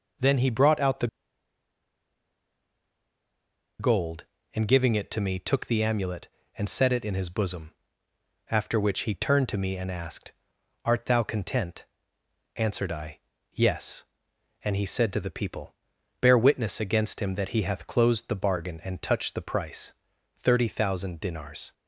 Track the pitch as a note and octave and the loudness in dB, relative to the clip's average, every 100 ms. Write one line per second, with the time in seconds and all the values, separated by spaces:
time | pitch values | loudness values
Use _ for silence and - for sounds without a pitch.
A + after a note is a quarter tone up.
0 | _ _ C3 C#3 C3 A2+ C#3+ D3+ C3+ - | _ _ 0 2 2 4 4 4 2 0
1 | A#2+ _ _ _ _ _ _ _ _ _ | -4 _ _ _ _ _ _ _ _ _
2 | _ _ _ _ _ _ _ _ _ _ | _ _ _ _ _ _ _ _ _ _
3 | _ _ _ _ _ _ _ - A#2+ G#2+ | _ _ _ _ _ _ _ -2 2 2
4 | E2 E2 - _ _ - G#2+ C3 B2 G#2+ | 0 -6 -14 _ _ -4 2 4 4 0
5 | F#2+ - G2 F#2 - C3 - A2 A2 G#2+ | -2 -2 -2 -2 -2 -2 0 0 0 0
6 | F#2 F2 - _ _ - G#2 - C3 B2 | -2 -4 -10 _ _ -6 -2 2 2 2
7 | G#2+ F#2+ F2+ F2+ F#2+ F2 D#2 _ _ _ | -2 -2 -2 -2 -2 -4 -10 _ _ _
8 | _ _ _ _ _ A2 - A2+ G2+ F#2+ | _ _ _ _ _ -2 0 0 2 0
9 | - G2 - C#3+ C3 G2+ F#2+ F#2 F#2 F2+ | -4 -4 0 2 2 -2 -2 -2 -4 -6
10 | E2 - - _ _ _ _ _ - A#2+ | -6 -8 -12 _ _ _ _ _ -2 -2
11 | - A#2+ A#2 A2 F#2 B2+ F2+ - - _ | 2 0 0 -4 -2 -2 -4 -8 -20 _
12 | _ _ _ _ _ - A2 - F#2 D#2+ | _ _ _ _ _ -2 -2 0 -4 -4
13 | D#2 - _ _ _ - A2+ D#2+ - - | -8 -12 _ _ _ 2 2 2 -4 -4
14 | - _ _ _ _ _ G#2 G2 G2+ - | -10 _ _ _ _ _ -4 -2 0 0
15 | A2+ G#2 F#2 - G2 D2+ D2 _ _ _ | 0 0 -4 -4 -6 -6 -12 _ _ _
16 | _ _ B2 B2 B2 D3 A2 - G#2 A2 | _ _ 4 6 6 4 -2 -2 0 0
17 | A2 - G2 F#2+ F#2+ A2 F#2 F#2+ - - | 0 -2 -2 -2 -2 -2 -2 -4 -2 2
18 | A#2+ A#2 - G2 G2 F2+ E2+ E2 F#2+ F#2 | 4 2 -2 -2 0 0 -4 -8 -6 -6
19 | - A#2+ - - - G2+ D#2+ - - _ | -2 0 0 -4 -4 -4 -4 -6 -8 _
20 | _ _ _ _ - A#2+ A#2 - G2+ F#2+ | _ _ _ _ 0 2 0 0 0 0
21 | F#2+ E2+ F#2 D#2+ D2 C#2+ - _ | -4 -4 -6 -6 -10 -10 -12 _